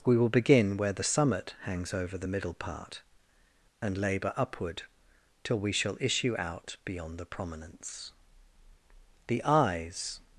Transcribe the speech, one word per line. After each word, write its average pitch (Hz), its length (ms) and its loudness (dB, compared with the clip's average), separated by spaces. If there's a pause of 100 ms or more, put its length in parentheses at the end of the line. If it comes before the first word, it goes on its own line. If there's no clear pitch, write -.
We 123 140 6
will 117 120 6
begin 113 480 6
where 101 160 0
the 95 100 -4
summit 123 500 0 (100)
hangs 90 300 -6
over 92 240 -6
the 92 100 -6
middle 92 280 -4
part, - 480 -10 (800)
and 98 160 -2
labour 98 400 0
upward 98 460 -4 (600)
till 117 160 0
we 101 140 0
shall - 260 -2
issue 123 380 0
out 85 480 -6
beyond 85 320 -8
the 87 80 -10
prominence." - 880 -10 (1120)
The 120 160 0
eyes 90 760 2 (160)